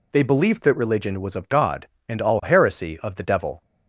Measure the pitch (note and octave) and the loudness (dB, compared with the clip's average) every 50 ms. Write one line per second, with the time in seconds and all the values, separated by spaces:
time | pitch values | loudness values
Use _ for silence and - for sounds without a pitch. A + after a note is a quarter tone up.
0 | _ _ - C#3+ C#3 A#2 C#3 C3+ F3 A3 A3 - - D3 C3+ - A#2+ A2 A2 G#2+ | _ _ 0 0 2 2 2 2 2 2 0 2 2 0 2 2 0 0 0 -2
1 | - G2+ F#2+ F#2+ F#2+ G2 - F#2+ F2 _ C3+ D3 C#3 F#2 C#2 C#2 - _ _ _ | -2 -4 -6 -4 -6 -6 -6 -8 -4 _ 0 0 2 0 -2 -6 -12 _ _ _
2 | _ - A#2 A2 G#2 A2 A2+ G#2 - - E3 F#3+ D#3 G2+ - - F#2 D#2+ D#2+ - | _ -10 -8 -2 0 0 0 0 0 4 4 4 4 4 0 -4 -8 -8 -8 -8
3 | - G#2+ F#2+ - G2+ - G2+ F#2 - D2+ C#2 - _ _ _ _ _ | -8 -10 -8 -8 -2 -2 -2 0 -2 -6 -10 -10 _ _ _ _ _